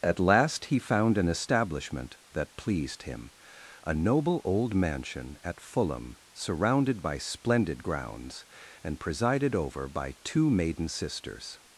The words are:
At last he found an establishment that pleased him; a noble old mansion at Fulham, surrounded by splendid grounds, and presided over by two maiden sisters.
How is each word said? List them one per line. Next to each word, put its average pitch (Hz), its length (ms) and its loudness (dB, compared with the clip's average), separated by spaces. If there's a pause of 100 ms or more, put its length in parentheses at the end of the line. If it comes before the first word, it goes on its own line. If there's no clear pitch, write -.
At 85 160 2
last 104 460 4
he 131 140 2
found 110 380 4
an 92 100 4
establishment 80 880 -2 (160)
that 76 220 -4
pleased 80 480 -4
him; 60 280 -10 (540)
a 80 80 -2
noble 143 500 2
old 104 300 0
mansion 71 680 -2
at 87 160 -6
Fulham, 64 580 -4 (160)
surrounded 113 680 0
by 73 180 -4
splendid 101 640 0
grounds, 62 640 -6 (380)
and 76 160 -4
presided 120 560 0
over 69 340 -2
by 69 340 -6
two 156 260 2
maiden 82 380 2
sisters. - 720 -8 (180)